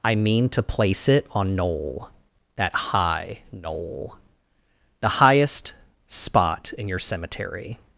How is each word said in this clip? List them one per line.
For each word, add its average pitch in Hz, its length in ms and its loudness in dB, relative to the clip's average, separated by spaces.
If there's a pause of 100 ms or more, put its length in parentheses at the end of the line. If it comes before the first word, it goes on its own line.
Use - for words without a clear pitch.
I 113 120 2
mean 110 340 2
to 120 140 0
place - 440 2
it 139 240 4
on 95 240 0
knoll 80 540 -4 (480)
that 92 160 -2
high 87 680 -2 (120)
knoll 82 680 -10 (840)
the 113 80 2
highest 143 640 4 (360)
spot - 680 0
in 101 120 -6
your 92 100 -4
cemetery. 92 800 -8 (180)